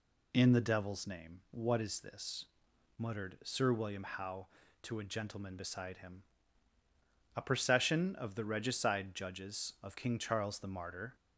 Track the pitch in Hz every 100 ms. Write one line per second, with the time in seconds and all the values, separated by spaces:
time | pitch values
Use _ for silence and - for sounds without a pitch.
0 | _ _ _ 127 123 120 113 110 101 98
1 | 104 87 80 90 _ 123 117 117 107 -
2 | - - - - - _ _ _ _ -
3 | 113 104 95 - - - 131 117 110 98
4 | 98 - 95 95 92 - - _ - 110
5 | 101 110 107 101 101 92 95 - 92 92
6 | 92 92 _ _ _ _ _ _ _ _
7 | _ _ _ - - 131 - 127 - 160
8 | 185 - 120 98 107 107 113 123 117 101
9 | 98 90 92 92 95 110 - - 101 -
10 | 127 117 - 113 101 - 95 95 87 87
11 | 113 - _